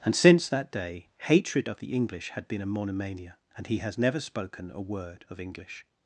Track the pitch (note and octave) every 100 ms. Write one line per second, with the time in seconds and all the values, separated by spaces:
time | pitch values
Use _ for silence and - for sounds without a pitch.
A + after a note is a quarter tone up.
0 | - - F3 F3 - C3+ C#3 G#2+ F2 F2
1 | - _ - D#3+ - C#3+ - G#2+ - B2+
2 | A2+ F2+ - - F#2+ G#2 G2 G#2 G2+ G2
3 | G2 F#2 F2 - _ - G#2+ G#2+ G#2 G2
4 | B2 D3 - A#2 F#2+ - F2+ E2 G2 G2+
5 | F2 F2 - F#2 F#2 F2 F#2 - - _